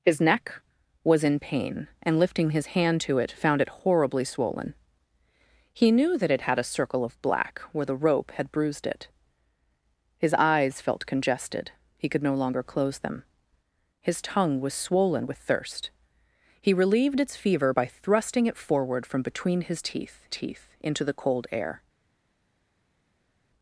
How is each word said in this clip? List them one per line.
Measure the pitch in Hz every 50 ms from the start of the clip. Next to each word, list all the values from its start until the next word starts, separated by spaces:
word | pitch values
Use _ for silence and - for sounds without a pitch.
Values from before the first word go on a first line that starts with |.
| _
His | 180 160 -
neck | 165 160 - - _ - - - _ _ _ _ _ _ _ _ _
was | 160 165 156 156
in | 147 143 143
pain | - - 156 127 98 - - - 151 - - _
and | - 170 160 160
lifting | 175 185 - - 165 156
his | 151 156 143
hand | - - 185 170 165 165 160
to | - - 139 127
it | 117 -
found | - - - 156 147 139
it | 131 - - -
horribly | - 185 180 165 147 123 139 131 127
swollen. | - - - 120 92 - - - - - _ _ _ _ _ _ _ _ _ _ _ _ _ _ _ _ _ _ _ _
He | - 240 220
knew | 226 240 285 339 370
that | 254 196 151
it | 139 123
had | - - 127 117
a | 123
circle | - - - 139 - - 127 120
of | 117 - _
black | - 135 - 60 - - _ - - -
where | - 156 143
the | 131 135
rope | 131 151 160 143 - - -
had | - - 135 139
bruised | - 151 151 151 143 - -
it. | - - - - - _ _ _ _ _ _ _ _ _ _ _ _ _ _ _ _ _ _ _ _ _
His | _ - 156 160
eyes | - 151 160 156 151 139 135 135 -
felt | - - - - -
congested; | - 135 135 135 - 123 - - - - - - - - _ _ _ _ _
he | - 143
could | - 147 143
no | 143 139
longer | 135 135 127 127 127 123
close | - - 156 139 139 135
them. | - - 143 151 135 - _ _ _ _ _ _ _ _ _ _ _ _ _ _ _
His | _ 185 170 -
tongue | - - - 202 185 160 139 131
was | 131 139 -
swollen | - - - 180 185 196 190 156 117 120
with | 139 135
thirst; | - - - 131 - - - - - - - _ _ _ _ _ _ _ _ _ _ _ _ _ _
he | _ 202 190
relieved | 175 185 196 208 233 262 285 277 262
its | 285 - -
fever | - - 208 185 147 139 131
by | 127 131 123
thrusting | - - - - 190 208 220 - - - 254 233
it | 226 -
forward | - - - 156 139 131 127 127 127 120
from | - - 135
between | 123 123 - - - 180 180 180 170
his | - 170 -
teeth | - - - - - - - - _ _
teeth | - - - - - - - _ _ _
into | - 156 151 -
the | 151 143
cold | 139 - - 139 127 127 117 -
air. | - 113 85 78 - - _ _ _ _ _ _ _ _ _ _ _ _ _ _ _ _ _ _ _ _ _ _ _ _ _ _ _ _ _ _ _ _ _ _ _ _